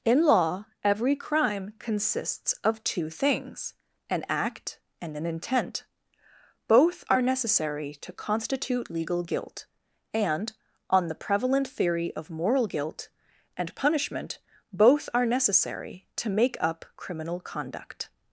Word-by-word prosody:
In 255 +8 +5
law 185 - +4 0.2
every 220 +7 +3
crime 220 -10 -1
consists 215 - 0
of 220 0 +1
two 160 -4 -1
things: 275 - -1 0.3
an - - -1
act - - -3 0.2
and 160 -3 -8
an 155 +3 -4
intent. 170 +10 -2 0.8
Both 320 +11 +6
are 255 - +4
necessary 185 - +1
to - - -10
constitute 245 +6 -2
legal 170 +1 -2
guilt, 170 - -6 0.4
and 210 0 0 0.4
on 185 -2 +4
the 160 - -7
prevalent 255 +7 +1
theory 170 -10 -1
of 160 +2 -8
moral 215 +11 +2
guilt 155 -6 -5 0.5
and - - -5
punishment 295 +1 -1 0.3
both 240 +10 +6
are 245 0 +3
necessary 230 -6 +2
to 225 - -2
make 230 +6 +2
up 165 0 -1
criminal 170 +1 -6
conduct. - - -8
210 Hz, 125 wpm, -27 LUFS, 170-255 Hz, 0.8 s, Both